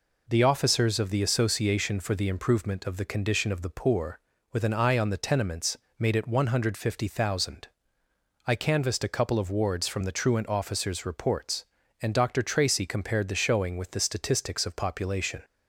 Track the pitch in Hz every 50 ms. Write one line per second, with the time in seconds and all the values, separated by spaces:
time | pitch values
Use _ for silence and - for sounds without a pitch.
0 | _ _ _ _ _ - 117 117 120 131 139 - - 127 - - 120 113 104 -
1 | 107 95 107 101 101 - - - 117 107 - - 107 101 101 101 - - 104 98
2 | - - 107 90 101 98 92 90 - - 120 107 - 104 98 95 - 101 92 92
3 | 101 - - 104 98 107 104 - - 107 98 90 87 92 - - - 131 120 90
4 | 80 80 - - _ _ _ _ _ _ - 117 104 107 110 107 120 123 131 120
5 | 107 104 98 - - - 147 135 110 92 82 85 - - - - _ _ _ _
6 | 113 113 107 110 - 120 113 131 143 117 123 127 110 113 101 - - 117 - -
7 | 113 98 - - 113 104 98 92 - - 71 - - - _ _ _ _ _ _
8 | _ _ _ _ _ _ _ _ _ - 120 - - 156 156 151 135 127 113 -
9 | - 104 - - 120 - 120 110 101 90 98 104 107 101 90 90 - - - 107
10 | 95 92 90 - - 131 120 110 107 - 104 101 95 - 101 - - 101 90 -
11 | - 92 82 - - 135 104 80 - - - - - _ _ _ _ _ _ _
12 | - 113 104 123 123 120 - 131 117 - - 151 147 131 - - 95 - - 107
13 | 92 - 113 107 101 92 98 - - - 120 104 95 90 87 90 92 - - 101
14 | - - - - - - 135 - - - 95 - - 90 - - - 90 - -
15 | 95 92 98 95 92 - - 76 - _ _ _ _